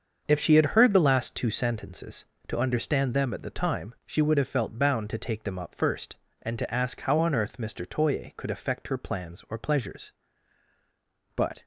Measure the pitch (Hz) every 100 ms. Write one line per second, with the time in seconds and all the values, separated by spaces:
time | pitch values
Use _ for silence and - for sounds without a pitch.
0 | _ _ - 147 - 156 147 220 240 190
1 | 147 131 - - 117 - 120 113 80 -
2 | - - - _ - 98 127 117 - 139
3 | 135 131 135 104 - - 175 101 92 -
4 | - - 151 147 135 127 113 113 143 123
5 | 107 113 - 107 104 92 90 - 151 -
6 | - - _ _ 120 117 - 123 127 -
7 | - 151 165 131 104 - 110 - 90 -
8 | 156 95 64 - - 101 - 127 - 131
9 | - 95 87 87 - 113 - 147 104 -
10 | - _ _ _ _ _ _ _ _ _
11 | _ _ _ - - -